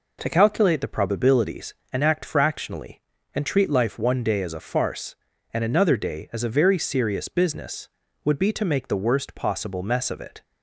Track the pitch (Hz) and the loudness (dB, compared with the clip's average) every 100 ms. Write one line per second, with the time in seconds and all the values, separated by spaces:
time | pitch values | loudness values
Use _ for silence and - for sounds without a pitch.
0 | _ - - 165 208 - 202 160 110 - | _ -8 -2 4 4 4 2 2 -2 -2
1 | 95 98 123 131 85 - - - _ 127 | 0 2 4 4 2 -4 -12 -18 _ 0
2 | 147 151 - 147 147 - - 85 64 - | 0 0 -2 0 2 -2 -8 -8 -8 -14
3 | _ _ _ 139 143 196 190 139 117 - | _ _ _ -4 0 2 2 2 0 0
4 | 117 131 110 104 90 80 - 160 107 - | 0 0 0 0 -2 -6 -4 0 0 -2
5 | - - _ _ _ 117 113 143 190 113 | -12 -14 _ _ _ -4 0 2 2 2
6 | 87 78 - 110 117 123 180 196 - 131 | 0 -6 -8 -4 -2 2 2 2 -2 0
7 | 113 95 - - 180 104 67 - - _ | 0 -2 -2 -2 -2 -2 -10 -12 -14 _
8 | _ _ - 147 202 214 196 143 - 98 | _ _ -2 2 0 0 0 0 0 -2
9 | 107 135 - - 110 98 104 92 95 123 | 2 0 -2 -4 -2 -2 -4 -4 -2 -2
10 | - - - - _ _ | -2 -8 -10 -16 _ _